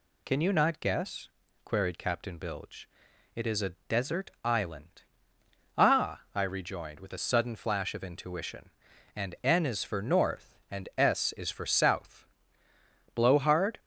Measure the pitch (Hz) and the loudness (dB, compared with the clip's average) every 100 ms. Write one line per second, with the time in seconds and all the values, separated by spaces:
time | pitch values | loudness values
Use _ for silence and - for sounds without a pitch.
0 | _ _ - 135 170 180 156 156 98 104 | _ _ -2 2 2 4 2 2 0 0
1 | 196 - - _ _ _ - 107 92 87 | -2 -8 -14 _ _ _ -2 0 0 0
2 | 95 87 - 87 85 78 80 - - _ | -2 -2 -4 -6 -6 -6 -10 -16 -18 _
3 | _ _ _ - 113 104 98 90 _ 110 | _ _ _ -6 -4 -2 -4 -6 _ -2
4 | 131 175 - _ 120 117 87 76 78 - | 0 -4 -6 _ 0 0 -2 -8 -14 -20
5 | _ _ _ _ _ _ _ - 202 269 | _ _ _ _ _ _ _ 4 6 6
6 | 87 80 _ 101 98 95 90 92 78 76 | 2 -6 _ -4 -2 -4 -6 -8 -8 -10
7 | 95 92 - 117 117 110 113 101 92 - | -10 -8 0 2 0 -4 -2 -2 -2 -6
8 | 92 87 90 87 - - - _ _ - | -8 -8 -6 -6 -6 -10 -18 _ _ -20
9 | _ - 98 - 127 175 151 107 - 101 | _ -6 -6 -2 0 2 0 -2 -4 -4
10 | 107 180 101 - - _ _ 101 95 - | 0 2 2 -2 -12 _ _ -8 -6 2
11 | 135 92 - - 90 - 87 - 147 110 | 2 2 -4 -4 -8 -6 -2 2 2 2
12 | - - _ _ _ _ _ _ _ _ | -4 -20 _ _ _ _ _ _ _ _
13 | _ - 117 143 143 156 202 - | _ 2 6 6 4 2 2 -4